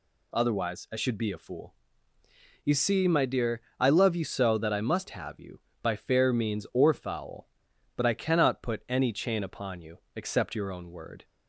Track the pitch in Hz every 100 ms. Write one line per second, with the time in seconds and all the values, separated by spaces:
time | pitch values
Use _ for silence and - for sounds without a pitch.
0 | _ _ _ 117 120 101 87 90 - 110
1 | 131 104 110 87 - 85 87 _ _ _
2 | _ _ _ _ _ _ - 143 - 196
3 | 185 156 131 127 120 117 _ _ 135 160
4 | 190 170 151 - 117 110 107 104 113 185
5 | - - 76 - - - _ _ 117 110
6 | - 127 131 120 110 104 98 123 151 139
7 | 98 82 71 - _ _ _ _ _ -
8 | 120 113 - 165 143 110 - 110 - 127
9 | 127 107 - 110 98 - 98 90 80 85
10 | _ - - 131 110 110 98 90 87 87
11 | 82 95 - _